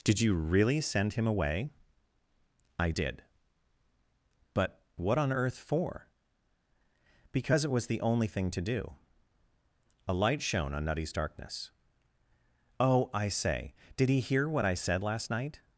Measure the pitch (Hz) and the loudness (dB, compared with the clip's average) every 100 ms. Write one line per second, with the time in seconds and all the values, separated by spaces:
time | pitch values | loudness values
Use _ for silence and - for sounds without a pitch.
0 | - 104 113 87 78 92 110 151 147 101 | 2 2 2 2 2 4 4 2 0 0
1 | 104 107 113 104 73 80 147 _ - _ | 0 0 0 0 0 -2 -4 _ -20 _
2 | _ _ _ _ _ _ _ - 85 78 | _ _ _ _ _ _ _ -2 0 0
3 | 71 65 - _ _ _ _ _ _ _ | -2 -4 -20 _ _ _ _ _ _ _
4 | _ _ _ _ _ 107 92 - _ - | _ _ _ _ _ -2 -2 -6 _ -6
5 | 90 120 139 135 127 - - 151 175 - | 0 0 0 0 -2 -4 -4 -2 -2 -8
6 | - _ _ _ _ _ _ _ _ _ | -18 _ _ _ _ _ _ _ _ _
7 | _ _ _ 135 - 160 147 123 - 113 | _ _ _ -4 2 2 2 -2 -2 -2
8 | 113 117 110 - 92 95 87 123 - - | 2 2 0 0 -2 -2 -2 -4 -6 -14
9 | _ _ _ _ _ _ _ _ _ _ | _ _ _ _ _ _ _ _ _ _
10 | - 92 107 143 - 98 71 71 80 78 | -4 0 2 0 -2 -2 -2 -2 -2 -4
11 | 80 - 76 - - - - _ _ _ | -4 -4 -6 -8 -14 -12 -14 _ _ _
12 | _ _ _ _ _ _ _ _ 131 127 | _ _ _ _ _ _ _ _ 4 4
13 | 123 104 104 - 92 64 62 _ - - | 2 -2 -2 0 -2 -2 -6 _ -18 0
14 | 131 135 - 135 151 151 101 90 - 90 | 2 2 2 0 2 0 0 0 0 0
15 | 104 113 - 113 143 - _ | -2 -4 -4 -4 -6 -12 _